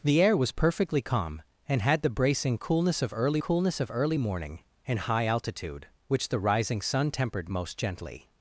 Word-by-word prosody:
The 145 +1 +5
air 205 +4 +7
was 125 - +2
perfectly 165 -2 +1
calm 80 -11 -3 0.3
and 135 -7 +1
had 155 +6 +4
the - - +2
bracing 130 0 +1
coolness 165 +4 +1
of 120 - -2
early 140 +7 +1
coolness 170 0 0
of 130 - -3
early 150 +6 0
morning 90 - -4 0.3
and 125 -4 -1
high 115 +5 0
altitude, 90 -10 -4 0.2
which 135 -1 0
the 125 - 0
rising 105 +1 +1
sun 135 +7 +1
tempered 110 - -3
most 90 -3 -5
gently. - - -6
125 Hz, 185 wpm, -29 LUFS, 105-150 Hz, 0.3 s, air